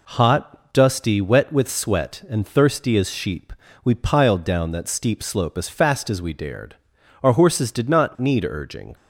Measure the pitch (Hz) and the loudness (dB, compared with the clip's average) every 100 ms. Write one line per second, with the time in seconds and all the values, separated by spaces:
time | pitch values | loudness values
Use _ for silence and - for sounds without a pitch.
0 | - - 120 143 - - _ 139 131 - | -10 2 4 4 -2 -20 _ 4 4 2
1 | - 101 95 127 - 143 123 - - 92 | -2 -2 2 2 2 -2 -2 -4 -2 -2
2 | 76 - - 110 98 143 143 - 127 107 | -2 -12 -6 -4 0 2 2 2 0 0
3 | 92 - 107 85 - - _ - 127 117 | 0 -6 -6 -8 -10 -20 _ -4 -2 0
4 | - 147 131 95 85 87 82 82 - - | 0 2 4 2 0 -2 -2 -6 -6 -4
5 | 120 104 - 104 80 - - - 156 135 | -4 -4 -6 -4 -4 -6 -10 0 0 0
6 | - 95 85 76 76 52 55 - _ _ | -4 -6 -6 -8 -10 -10 -16 -20 _ _
7 | _ _ 131 120 175 - 123 - 120 160 | _ _ 2 4 4 2 -4 -4 0 0
8 | 143 - 131 127 87 76 67 - 50 - | 0 -2 -2 0 -2 -6 -10 -14 -16 -20